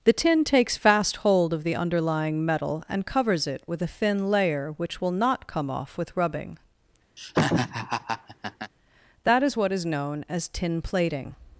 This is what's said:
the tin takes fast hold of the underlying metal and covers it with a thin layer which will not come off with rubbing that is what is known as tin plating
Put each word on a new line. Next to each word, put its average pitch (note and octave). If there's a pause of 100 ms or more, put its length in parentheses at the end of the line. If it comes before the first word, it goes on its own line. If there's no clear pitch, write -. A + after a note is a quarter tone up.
the A3+
tin E4
takes B3+
fast G#3
hold F3+
of D#3
the E3
underlying D#3+
metal D#3+
and G3
covers G#3+
it C#3
with E3
a -
thin G3+
layer D#3
which E3+
will F3+
not A3
come C#3+
off C3+
with -
rubbing D#3+ (2750)
that B3
is C4
what F#3+
is F3+
known D3
as E3+
tin E3
plating D#3 (240)